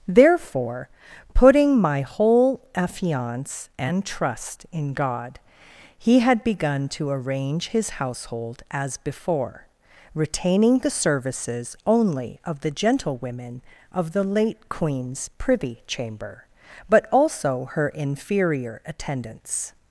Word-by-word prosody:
"Therefore, 185 - +5 0.4
putting 275 +1 +8
my 145 -8 +2
whole 230 - +4
affiance 140 -8 -4
and 175 +9 -2
trust 160 - -5
in 150 -5 -5
God," 125 -3 -4 0.6
he 240 +3 +6
had 250 -3 +4
begun 150 -10 -1
to 145 -1 -4
arrange 135 +4 -3
his 225 -3 -1
household 120 -2 -7
as 140 -2 -4
before, 145 -3 -5 0.5
retaining 185 - +3
the 295 - 0
services 130 - -2
only 195 - +1
of 165 -6 -6
the 155 - -2
gentlewomen 130 - -2 0.3
of 180 -3 -4
the 200 - +1
late 215 +2 -1
Queen's 135 -6 -4
privy 140 - -1
chamber, 110 -5 -8 0.4
but 220 +1 +7
also 145 - +2
her 150 -2 0
inferior 140 - -2
attendants. 130 -8 -6
150 Hz, 110 wpm, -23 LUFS, 130-215 Hz, 0.6 s, putting